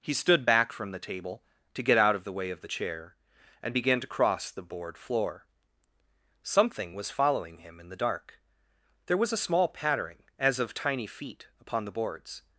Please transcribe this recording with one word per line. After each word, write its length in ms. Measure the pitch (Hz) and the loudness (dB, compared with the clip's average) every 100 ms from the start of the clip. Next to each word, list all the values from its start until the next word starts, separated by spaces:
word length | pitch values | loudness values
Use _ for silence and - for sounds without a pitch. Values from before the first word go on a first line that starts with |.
He 120 | - | -4
stood 340 | 135 - 170 | 0 4 4
back 260 | 120 113 117 | 6 4 4
from 200 | - 101 | -4 -8
the 80 | 92 | -8
table, 440 | - 92 90 104 _ _ _ | -8 -8 -6 -10 _ _ _
to 100 | - | -2
get 140 | 123 117 | 4 6
out 180 | 107 | 6
of 80 | 101 | 4
the 80 | 95 | -4
way 180 | 95 92 | -6 -6
of 120 | 87 | -6
the 60 | 85 | -10
chair, 480 | - 95 82 82 _ _ _ - _ | -6 -4 -6 -12 _ _ _ -20 _
and 140 | 120 | -4
began 260 | 123 127 123 | 0 2 0
to 60 | - | 0
cross 440 | - 117 92 - | 2 2 2 -4
the 120 | - | -10
board 340 | 87 90 85 - | -8 -8 -8 -12
floor. 500 | - 117 98 85 _ _ _ _ _ _ _ _ _ _ | -2 0 0 -4 _ _ _ _ _ _ _ _ _ _
Something 540 | - 190 226 - 87 | 2 4 4 0 -8
was 160 | 92 101 | -8 -8
following 500 | - 143 131 82 82 | 0 2 2 -4 -12
him 200 | 85 85 | -18 -18
in 100 | 87 | -14
the 80 | 92 | -2
dark. 440 | 117 85 - _ _ _ _ _ _ _ - | -2 -2 -10 _ _ _ _ _ _ _ -2
There 100 | 180 | 0
was 160 | 226 | 0
a 40 | 226 | -2
small 300 | - 175 185 | 0 2 2
pattering, 560 | - 151 131 85 82 _ - | 0 0 0 -4 -12 _ 0
as 220 | 135 127 | 0 2
of 140 | 120 | -2
tiny 340 | - 147 135 104 | -2 -2 -2 -6
feet 400 | - 143 - - _ | -10 -12 -12 -20 _
upon 260 | - 113 | -4 -4
the 60 | 104 | -2
boards. 520 | 104 110 80 - - _ | -4 -4 -6 -12 -16 _